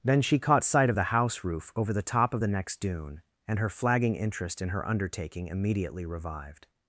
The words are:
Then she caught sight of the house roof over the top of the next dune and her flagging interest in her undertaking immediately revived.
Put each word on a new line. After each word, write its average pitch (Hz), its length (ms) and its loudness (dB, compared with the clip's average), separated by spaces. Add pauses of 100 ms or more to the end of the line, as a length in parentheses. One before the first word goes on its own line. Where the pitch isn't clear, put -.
Then 135 180 6
she 135 180 4
caught 143 240 4
sight 135 260 4
of 104 80 2
the 98 160 0
house 117 320 0
roof 82 320 -4
over 110 160 0
the 101 120 0
top 120 320 2
of 110 80 0
the 107 80 2
next 98 320 -4
dune 80 400 -4 (260)
and 107 120 0
her 107 100 0
flagging 120 460 2
interest 95 460 -4
in 92 80 -2
her 95 160 -4
undertaking 90 600 -4
immediately 92 580 -2
revived. 80 640 -10 (220)